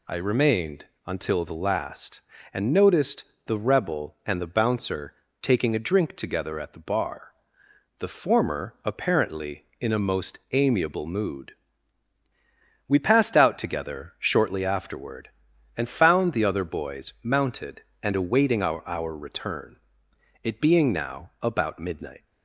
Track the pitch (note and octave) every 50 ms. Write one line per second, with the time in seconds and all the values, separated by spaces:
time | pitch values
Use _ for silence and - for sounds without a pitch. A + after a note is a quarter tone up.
0 | _ - F2 F2 F2+ G2+ G#2 B2+ D3 D3+ A#2+ F#2 E2 D#2 D2 C#2+ - _ _ _
1 | _ - F#2+ F#2 - - G2 F2 E2+ E2+ E2+ D#2+ F2+ G2 F#2+ E2+ D2 C2+ - -
2 | - - - - _ _ - - - - - - G2+ A#2 D3+ F#3+ G3+ G3+ F3+ D#3
3 | C3+ - - - - _ _ _ _ - A2+ G#2 G#2+ B2+ C3+ C3+ G#2 E2+ D#2 D2+
4 | D2 - _ _ _ - G2 F2+ F2+ E2 - A2 A2 A#2+ B2+ A#2+ - - F2+ D2+
5 | D2 C#2+ _ _ _ _ _ _ - - C3 A#2+ - A#2 A2 A2 A2+ - F3+ G3
6 | E3+ - - - - E2+ - E2 D2+ D#2 D#2 D#2 D2 - - E2 D#2+ - G2+ A2
7 | G2 D2 - - - - _ _ _ _ _ _ _ _ _ _ _ _ _ _
8 | - F2+ - - - E3 A3+ A#3+ C3+ E2+ D2 C#2+ F2 A#2 _ _ _ A2 G2+ -
9 | - E3+ F3+ D#3 A2+ - D#2 D#2 D#2 D2 C#2+ - _ _ _ _ - A2+ A2 G#2
10 | G2+ G2 F#2+ F#2+ F2+ - - - _ _ - C3+ C#3+ C#3 B2 G2 E2 D#2 D2 E2+
11 | D2+ D#2+ F2+ G2+ G#2+ F2+ C#2+ C2+ C2 - - _ _ _ _ _ _ _ _ _
12 | _ _ _ _ _ _ _ _ _ _ _ _ _ _ _ _ _ - C#3 C#3+
13 | - - A3 A3+ G#3 - - D#3 C3+ A#2+ G#2 - - F2+ - D2 C#2+ D2 C#2+ C2+
14 | D2 F2 _ _ - - - A#2 A2 F#2+ F#2+ F#2+ F#2 F#2+ G2 F#2+ - - - C2+
15 | C#2 C#2 C2 B1+ - - _ _ _ _ _ _ _ _ _ - A#2+ - - -
16 | D#3+ E3 F3 F#3 F#3 F3+ C#3 A#2 G#2+ G2+ F#2 G2 F#2 D#2+ F2 E2 D2+ C#2 C#2 C#2
17 | C2+ - - _ - A#2 C3 C#3+ C#3 B2+ - - D2+ C#2+ - - _ _ _ _
18 | - G#2+ G2 G2 F2+ F2+ G#2+ C3+ C#3+ C3+ A#2+ G#2 F#2 E2+ D#2+ D#2+ - E2+ F2 E2+
19 | E2 E2 D#2+ D2+ C#2+ C#2+ - - - G#2+ F2 D2 - - - _ _ _ _ _
20 | _ _ _ _ _ _ _ _ - A2+ G#2+ _ - D#3 E3+ F3 D3+ C3 G2 D#2+
21 | C#2+ C2 C2+ C2+ E2 - _ _ - A#2 A2 - D#2 D#2 - - D#2+ F2+ E2 D#2
22 | D#2 C2 C2+ - _ _ _ _